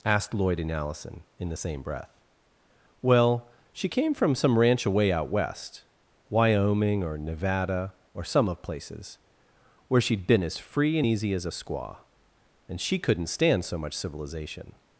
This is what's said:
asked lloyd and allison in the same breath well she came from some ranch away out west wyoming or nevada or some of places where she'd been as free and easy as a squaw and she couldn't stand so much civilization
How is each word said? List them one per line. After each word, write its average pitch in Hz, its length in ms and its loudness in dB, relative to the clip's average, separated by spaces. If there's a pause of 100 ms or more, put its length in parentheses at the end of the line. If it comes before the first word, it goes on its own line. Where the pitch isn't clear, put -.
asked 104 280 2
lloyd 92 260 0
and 80 120 -4
allison 76 520 -8 (140)
in 87 120 -6
the 80 80 -6
same 78 260 -6
breath 69 300 -8 (880)
well 120 480 4 (240)
she - 160 -4
came 302 260 0
from 156 200 2
some 123 240 4
ranch 120 260 4
away 98 280 4
out 76 180 -2
west - 540 -4 (440)
wyoming 104 760 4
or 78 140 -4
nevada 92 800 -2 (180)
or 85 120 -8
some 123 240 2
of 85 140 -4
places - 560 -10 (680)
where 127 140 4
she'd 101 260 -2
been 107 160 6
as 80 140 -4
free 156 420 -2
and 131 80 2
easy 107 300 0
as 90 120 -2
a 85 40 -2
squaw 62 480 -8 (680)
and 90 120 -6
she - 180 -2
couldn't 87 300 0
stand 139 360 2
so 87 140 -6
much 76 160 -6
civilization 78 800 -10 (260)